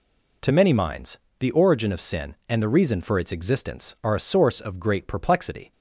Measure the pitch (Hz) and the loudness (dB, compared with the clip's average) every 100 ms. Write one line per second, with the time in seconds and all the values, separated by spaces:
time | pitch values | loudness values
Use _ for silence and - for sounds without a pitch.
0 | _ _ _ _ - 147 196 117 82 60 | _ _ _ _ 2 4 6 4 0 -6
1 | - - _ _ 127 156 190 139 107 90 | -12 -14 _ _ 0 4 4 4 0 -2
2 | - 87 71 - - 117 107 151 170 98 | -2 -4 -6 -14 -4 -2 2 2 2 0
3 | - 98 82 85 90 - - 62 - - | 0 -2 -2 -6 -2 -2 -2 -8 -8 -6
4 | 110 104 - 196 139 - 107 92 107 98 | -2 0 2 4 2 2 -8 -4 -2 -2
5 | - - - 175 - - - _ | -4 -6 0 0 0 -8 -16 _